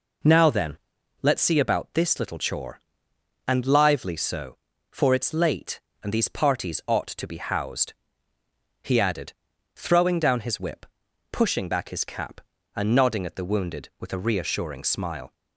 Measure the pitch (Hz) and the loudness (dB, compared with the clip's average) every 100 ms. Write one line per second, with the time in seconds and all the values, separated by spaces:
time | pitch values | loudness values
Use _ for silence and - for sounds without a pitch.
0 | _ _ 151 160 165 107 80 73 _ _ | _ _ 6 8 6 4 -2 -8 _ _
1 | _ _ 135 - - 156 139 90 - - | _ _ 0 2 2 2 2 0 0 0
2 | 170 - 110 82 - 82 64 - _ _ | 0 -2 -4 -4 -4 -4 -8 -12 _ _
3 | _ _ _ _ - 131 123 143 151 147 | _ _ _ _ -2 0 4 4 6 4
4 | 92 80 - 80 67 - _ _ _ - | -2 -4 -4 -6 -8 -14 _ _ _ 0
5 | 135 131 - 156 170 98 - - _ _ | 2 2 0 0 0 0 -6 -14 _ _
6 | 104 110 - - 147 131 92 78 - 113 | -2 -2 -2 0 0 2 -4 -6 0 0
7 | - - 82 82 - 90 67 64 - - | -2 -10 -8 -8 -4 -4 -4 -4 -4 -6
8 | _ _ _ _ _ _ _ _ - 120 | _ _ _ _ _ _ _ _ 0 2
9 | 95 76 71 _ _ _ _ - - 170 | 2 -2 -10 _ _ _ _ -16 2 4
10 | 180 175 147 123 110 - 90 - - _ | 4 2 2 0 -2 -6 -6 -8 -18 _
11 | _ _ _ - 220 - 90 90 - 92 | _ _ _ -2 0 0 -2 -4 -4 -8
12 | - - 82 - _ _ _ - 104 127 | -8 -8 -10 -10 _ _ _ -4 2 4
13 | 127 110 90 - 90 104 90 76 - _ | 4 0 -4 -6 -2 -2 -2 -6 -12 _
14 | - 92 104 104 82 - 82 65 - - | -8 -4 -2 -2 -2 -4 -6 -6 -6 -4
15 | 90 76 64 _ _ | -4 -6 -10 _ _